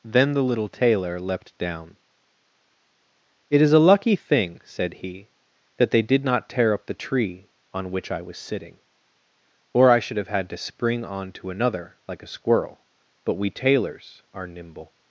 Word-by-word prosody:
Then 125 +5 +3
the 140 -1 +1
little 115 -5 -1
tailor 95 -8 +1
leapt 95 0 -7
down. 85 -2 -7 1.5
"It 145 0 +5
is 150 0 +6
a 155 - +10
lucky 200 +6 +6
thing," 115 - 0
said - - -5
he, 95 +3 -12 0.5
"that - - +3
they 115 - +5
did 135 +5 +1
not 125 -3 0
tear 120 -4 +2
up 100 - -6
the - - -5
tree 100 -7 -4 0.2
on 95 -1 -6
which 95 0 -5
I - - -4
was - - -14
sitting, - - -10 0.9
or 130 +1 +8
I 120 -1 +7
should 120 0 -7
have 100 -3 -3
had 95 -2 -3
to - - -9
spring 120 0 -3
on 95 -2 -8
to 95 - -11
another 95 -2 -3
like - - -10
a - - -17
squirrel; - - -1 0.4
but - - -1
we 100 0 -2
tailors 130 +4 -1
are 95 -1 -9
nimble." 85 -2 -16
110 Hz, 175 wpm, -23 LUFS, 95-125 Hz, 1.5 s, a